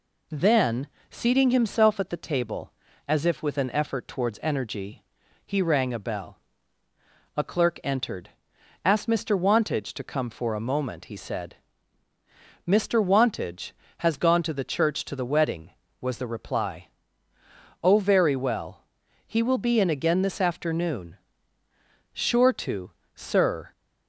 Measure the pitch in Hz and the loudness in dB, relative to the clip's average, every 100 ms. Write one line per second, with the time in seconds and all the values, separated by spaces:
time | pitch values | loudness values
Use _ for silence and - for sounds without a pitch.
0 | _ _ _ 147 185 233 135 117 143 _ | _ _ _ 0 4 4 4 0 -4 _
1 | _ - 233 254 262 254 226 - 220 202 | _ -2 2 4 4 4 2 4 4 4
2 | 185 165 - 139 107 98 - _ _ _ | -4 -6 -2 -2 -2 -6 -8 _ _ _
3 | - 151 165 160 151 139 131 143 151 131 | -2 0 2 0 -2 -2 0 -2 -2 -6
4 | - - 120 107 156 143 120 104 98 - | -6 -2 -2 -2 -2 -2 -4 -6 -8 -10
5 | _ _ _ _ _ 196 165 143 131 117 | _ _ _ _ _ -2 2 2 0 -4
6 | 104 104 87 - _ _ _ _ _ _ | -4 -6 -8 -18 _ _ _ _ _ _
7 | _ _ _ - - 175 170 - 143 135 | _ _ _ -6 -4 0 0 0 -4 -4
8 | - 95 90 _ _ _ _ _ 180 214 | -4 -8 -10 _ _ _ _ _ 0 0
9 | - 226 - 196 185 220 214 117 - - | 0 -2 0 0 2 2 2 -4 -4 -12
10 | - 139 123 - 120 107 117 143 135 82 | -8 -4 -6 -4 -4 -2 -2 -2 -2 -8
11 | - 101 - 98 85 - _ _ _ _ | -12 -14 -8 -8 -8 -14 _ _ _ _
12 | _ _ _ _ - _ - 202 - 233 | _ _ _ _ -20 _ 0 0 2 0
13 | 185 202 240 - 90 87 - _ _ _ | 4 4 4 0 -6 -6 -16 _ _ _
14 | 170 147 170 175 165 139 127 - 156 143 | -2 2 2 2 0 -4 -6 0 0 0
15 | - 131 123 151 147 85 80 _ _ _ | -8 -6 0 2 0 -2 -10 _ _ _
16 | 127 123 120 113 - 123 101 82 - _ | -6 -4 -6 -6 -4 -2 -2 -6 -18 _
17 | _ _ _ _ _ - - _ 180 208 | _ _ _ _ _ -20 -20 _ 4 4
18 | 190 190 165 135 131 107 82 95 _ _ | 4 4 4 2 0 -2 -6 -12 _ _
19 | _ _ _ 226 233 254 233 233 185 147 | _ _ _ -2 0 0 2 2 2 2
20 | 160 175 190 - 180 - 170 165 175 117 | 2 2 0 0 -2 0 -2 -2 -2 -4
21 | 85 90 _ _ _ _ _ _ _ _ | -8 -16 _ _ _ _ _ _ _ _
22 | _ - - 240 254 - - 101 90 _ | _ -6 0 4 4 2 -4 -6 -6 _
23 | _ - - 202 143 85 - _ _ _ | _ -20 0 2 2 0 -10 _ _ _